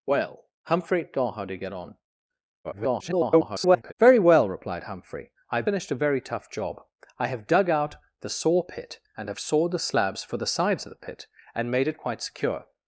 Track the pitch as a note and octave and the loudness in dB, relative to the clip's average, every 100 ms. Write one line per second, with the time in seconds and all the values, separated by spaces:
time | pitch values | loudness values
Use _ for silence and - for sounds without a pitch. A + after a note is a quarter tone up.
0 | - C3+ D#2+ - _ _ - E3+ - F3+ | 2 0 0 -8 _ _ 0 0 2 -2
1 | D#3 C#3 A#2+ G#2+ F#2+ F#2+ F#2+ F#2 F2 - | 0 -2 -2 -2 -8 -6 -6 -8 -10 -16
2 | _ _ _ _ _ _ D#2+ G2 A#2+ A2+ | _ _ _ _ _ _ -12 -4 -2 -2
3 | - F3 B2+ D#3+ - G2+ F3+ F3 - - | -2 0 4 2 2 -2 4 4 2 4
4 | A#3+ B3+ E3+ D#3+ G#2 F2+ - F2 F2+ F#2+ | 6 8 8 6 6 -2 -6 -8 -8 -12
5 | - - - _ _ A#2+ A#2+ G3 - B2+ | -10 -14 -14 _ _ -2 -2 -4 -4 -2
6 | D3 C3+ - A#2 - - F#2 - - _ | 0 0 -4 -10 -8 -6 -6 -8 -18 _
7 | - _ B2 B2 G#2+ E3+ F3+ D#3 D3 - | -20 _ -4 -4 0 2 2 0 -2 -8
8 | _ _ - - D#3+ F3 - - - - | _ _ -10 -2 2 2 0 -12 -14 -18
9 | _ - G#2 G2+ - D3+ E3+ E3+ - B2 | _ -12 -10 -8 0 0 2 -2 -2 0
10 | G2 G2 - A2 A2 - F#3+ F#3 - - | 0 -4 -8 -6 -4 -2 -2 -2 -6 -12
11 | - - - _ - - A#2+ B2 C3+ - | -14 -14 -20 _ -10 -6 -2 0 0 -2
12 | B2+ A2+ - - C3+ E2+ - _ | -8 -6 -10 -4 -4 -4 -10 _